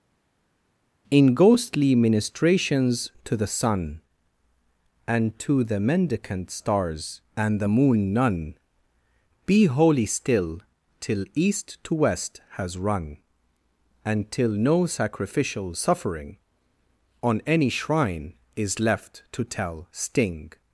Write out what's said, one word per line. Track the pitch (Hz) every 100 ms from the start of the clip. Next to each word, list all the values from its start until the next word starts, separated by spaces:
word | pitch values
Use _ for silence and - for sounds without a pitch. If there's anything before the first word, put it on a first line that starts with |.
| _ _ _ _ _ _ _ _ _ _ _
In | 143 135
ghostly | 123 190 240 - 147 139
ministrations | 123 113 107 - - 160 185 - 139 127 120 - _ -
to | 117
the | 104
sun, | - 120 98 80 78 _ _ _ _ _ _ _ _ _ _ -
And | 117 110 -
to | - 139
the | 113 104
mendicant | 107 175 175 113 - 95 90
stars | - - 101 87 78 - - _ -
and | 107 104
the | 104
moon | 113 139 113 98
nun, | 107 127 87 78 - _ _ _ _ _ _ _ _
Be | - 208
holy | 190 127 165 147 104
still, | - - 113 85 85 _ _ _ _
till | - 104 95
East | 143 190 196 - -
to | -
West | 160 139 90 - - _
has | - 95 90
run, | 98 101 78 71 _ _ _ _ _ _ _ _
And | 110 107 101
till | - 120
no | 104 123 170 170
sacrificial | - 107 - 98 - 135 110 92
suffering | 85 - 175 107 80 73 95 _ _ _ _ _ _ _ _
On | 117 110 -
any | 165 131
shrine | - - 156 120 82 76 - _
is | - 101 -
left | 110 98 - - _
to | -
tell | 117 - 90 80 82
sting. | - - - 107 78 78 - _